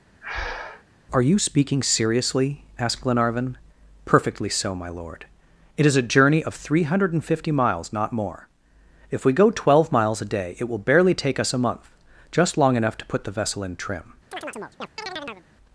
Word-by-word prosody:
"Are 130 - +3
you 175 +11 +3
speaking 140 -8 +1
seriously?" 125 +5 +1
asked 120 -2 -3
Glenarvan. 125 0 -1 0.5
"Perfectly - - +1
so, 95 - -1
my 85 -1 -10
Lord. 85 -1 -13 0.5
It 150 - +3
is 150 -2 +5
a 135 - +5
journey 135 +6 +5
of - - -7
three 160 +4 -1
hundred 175 -2 0
fifty 160 -1 -2
miles, 115 - 0
not 105 +1 -3
more. 105 -8 -7 0.6
If - - -7
we 135 - +6
go 200 +11 +6
twelve 160 -6 +3
miles 110 -2 +1
a 105 - -7
day 95 -5 -5
it 120 - -3
will 115 -2 -6
barely 170 - +5
take 135 -2 -2
us - - 0
a 125 -1 -1
month, 115 -6 -5 0.4
just 165 +2 +1
long 135 -4 +4
enough 110 -2 -1
to - - -13
put - - -5
the - - -10
vessel 100 - -3
in 90 -2 -9
trim. - - -9
125 Hz, 170 wpm, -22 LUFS, 110-150 Hz, 0.6 s, we